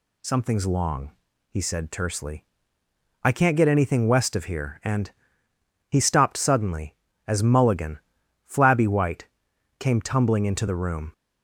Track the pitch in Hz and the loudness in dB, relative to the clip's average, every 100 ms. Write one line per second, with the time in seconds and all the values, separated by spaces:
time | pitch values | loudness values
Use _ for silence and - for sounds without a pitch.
0 | _ _ - 131 123 110 92 90 85 71 | _ _ -4 -2 0 -2 0 -2 -2 -4
1 | 71 _ _ _ _ 98 - 85 80 - | -10 _ _ _ _ -6 -4 -6 -8 -6
2 | 87 - 73 78 _ _ _ _ _ _ | -6 -6 -10 -12 _ _ _ _ _ _
3 | _ _ 131 127 175 151 151 147 139 127 | _ _ -2 2 0 4 4 4 2 2
4 | 113 123 - 98 - 82 73 71 107 104 | 2 2 0 -6 -6 -8 -8 -8 -6 -4
5 | 98 _ _ _ _ _ _ _ _ 139 | -6 _ _ _ _ _ _ _ _ 0
6 | - 160 135 - - 131 104 80 76 _ | 2 2 2 0 0 0 0 -4 -8 _
7 | _ _ - 107 117 127 123 90 78 76 | _ _ -4 0 4 4 4 2 -6 -10
8 | _ _ _ _ _ - 135 123 107 101 | _ _ _ _ _ 2 4 4 2 2
9 | 87 85 - _ _ _ _ _ 131 117 | -2 -4 -14 _ _ _ _ _ -2 0
10 | - 131 120 107 104 98 104 90 90 82 | 0 0 2 2 0 -2 -2 -2 -4 -4
11 | 78 _ _ _ | -8 _ _ _